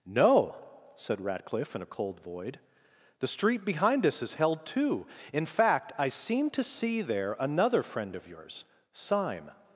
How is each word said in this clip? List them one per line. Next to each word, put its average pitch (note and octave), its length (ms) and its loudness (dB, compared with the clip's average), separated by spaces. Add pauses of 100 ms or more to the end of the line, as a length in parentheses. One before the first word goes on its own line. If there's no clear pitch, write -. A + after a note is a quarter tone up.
"No," B2+ 500 6 (400)
said G2+ 260 -4
Ratcliffe G2 540 -4
in F#2+ 60 -6
a F2 40 -8
cold G2 340 -6
void, F2+ 400 -10 (600)
"the C3 80 -2
street A3 360 0
behind G3+ 420 2
us - 160 2
is A2+ 140 -6
held D#3+ 300 0
too. B3+ 400 -2 (260)
In D#3 140 0
fact, F#3+ 520 2
I C#3 120 2
seem C4+ 420 0
to C4+ 120 0
see A3+ 380 -2
there E3+ 380 0
another D#3+ 440 2
friend G2+ 320 -6
of F2 120 -10
yours, D#2+ 380 -16 (260)
Syme." D3 600 -4 (240)